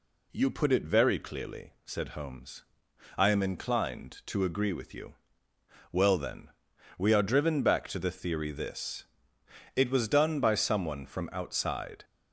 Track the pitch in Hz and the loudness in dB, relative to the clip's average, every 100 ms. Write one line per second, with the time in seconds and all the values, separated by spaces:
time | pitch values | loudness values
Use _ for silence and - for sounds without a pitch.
0 | _ _ _ - 131 - 143 127 78 107 | _ _ _ 0 0 2 2 2 4 4
1 | 127 92 - 69 53 53 50 _ - - | 4 2 -2 -8 -6 -10 -14 _ -10 -6
2 | 80 76 69 64 65 - _ _ _ _ | -6 -6 -8 -10 -14 -18 _ _ _ _
3 | - - 98 104 95 90 - 120 78 58 | -14 2 4 4 0 -2 -2 0 0 -6
4 | 57 - - 101 92 87 104 78 62 55 | -12 -16 -6 0 0 0 -2 -2 -6 -12
5 | 50 - _ _ _ _ _ - - 90 | -12 -16 _ _ _ _ _ -20 -4 2
6 | 101 90 69 50 - _ _ _ - - | 4 4 0 -8 -18 _ _ _ -20 -2
7 | 101 107 98 131 156 156 110 82 - 92 | 4 4 4 2 2 2 2 2 -2 -4
8 | 90 - 90 80 78 73 64 - - - | -4 -2 -4 -2 -4 -4 -8 -8 -10 -12
9 | - _ _ _ _ - - - 131 131 | -14 _ _ _ _ -20 -6 -2 2 0
10 | 110 143 160 151 120 104 - 107 85 71 | 2 2 2 2 0 0 0 0 0 -4
11 | 69 - 85 92 87 - 82 64 50 - | -6 -8 -6 -6 -6 -4 -4 -4 -8 -12
12 | - _ _ | -20 _ _